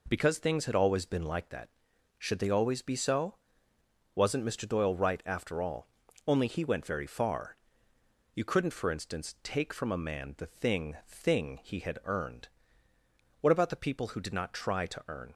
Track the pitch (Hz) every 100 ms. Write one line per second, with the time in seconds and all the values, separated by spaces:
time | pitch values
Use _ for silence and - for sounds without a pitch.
0 | - 110 151 160 160 160 131 104 98 95
1 | 87 90 80 87 - - 58 _ _ _
2 | _ _ - 95 98 101 117 127 - 127
3 | - 135 170 - _ _ _ _ _ _
4 | _ - 98 135 110 - 107 110 101 90
5 | 95 90 - 92 - 82 90 67 - _
6 | _ - - 139 120 - 147 95 - 76
7 | 73 - 113 67 - - _ _ _ _
8 | _ _ _ - 113 185 175 - 92 80
9 | - 82 - - - 143 156 - 120 90
10 | 78 73 69 71 - - 123 95 78 76
11 | - - - 143 73 65 - 95 87 80
12 | - 98 69 62 - _ _ _ _ _
13 | _ _ _ _ 147 165 170 151 147 131
14 | 120 110 98 95 90 - - 95 87 -
15 | - 71 62